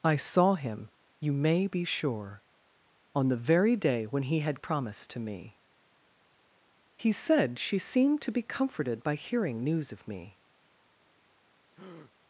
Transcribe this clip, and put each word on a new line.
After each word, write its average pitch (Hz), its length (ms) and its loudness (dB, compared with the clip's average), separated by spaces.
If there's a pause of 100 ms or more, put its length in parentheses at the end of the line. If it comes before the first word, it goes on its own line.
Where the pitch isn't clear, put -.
I 160 120 4
saw 185 400 4
him, 110 340 -8 (300)
you 147 120 -2
may 160 360 2
be 175 180 -2
sure, 107 560 -6 (720)
on 135 140 2
the 127 80 4
very 170 400 4
day 127 300 2
when 135 180 -2
he 151 160 0
had 147 200 -2
promise 127 520 -4
to - 120 -8
me. 107 400 -8 (1400)
He 220 160 0
said 175 460 2
she - 200 -2
seemed 277 440 2
to 226 100 -4
be 233 100 -2
comforted 123 600 -4
by 151 120 0
hearing 151 460 -2
news 156 300 -2
of - 160 -14
me. 98 300 -12 (1900)